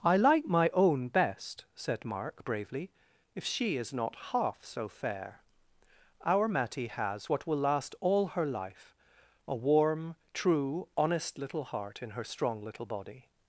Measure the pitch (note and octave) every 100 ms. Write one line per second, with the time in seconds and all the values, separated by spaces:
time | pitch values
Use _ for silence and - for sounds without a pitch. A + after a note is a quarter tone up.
0 | F3 F#3 B3 D#4 D4 E3+ E3 F3+ F#3 C#3
1 | B2 F3+ C3+ F#2+ - - _ - - A2+
2 | A2+ G2 B2+ - - G#2+ G2+ C3 F#3 _
3 | _ _ _ - - - A#3 C3+ A2+ C3
4 | A#2 - - B3+ D3 - - - G#2+ -
5 | B2 G2 G2 - _ _ _ _ _ _
6 | _ _ D#3+ G3 A3 D#3+ A#2 - A#2 -
7 | G#2 G#2 - C#3+ - D3 C#3 C#3+ - -
8 | F3+ G3+ G3 - D3+ A2+ F#2+ - - _
9 | _ _ _ _ - B2 B2+ D3+ D3+ D#3
10 | E3 E3 _ - F#3 D#3+ C3+ E3 - -
11 | D#3 E3+ - - C3+ E3 C3 A2 G2+ -
12 | A2+ G#2+ A2 - C3 G#2+ G#2+ - A2 G#2+
13 | G2 B2 _ _